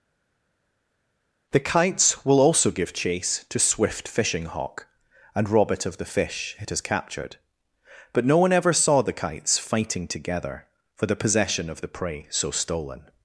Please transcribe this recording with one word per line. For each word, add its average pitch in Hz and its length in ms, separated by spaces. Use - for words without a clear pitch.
The 139 80
kites - 640
will 135 160
also 143 280
give 90 220
chase - 560
to - 100
swift - 480
fishing 87 400
hawk, 78 420
and 104 140
rob 101 240
it - 140
of 90 100
the 85 80
fish - 560
it 101 100
has 85 120
captured; - 560
but 123 140
no 147 120
one 185 140
ever 175 220
saw 143 280
the 95 120
kites - 440
fighting 110 500
together 76 580
for - 120
the 101 100
possession 101 540
of 80 120
the - 80
prey 76 420
so - 200
stolen. 71 600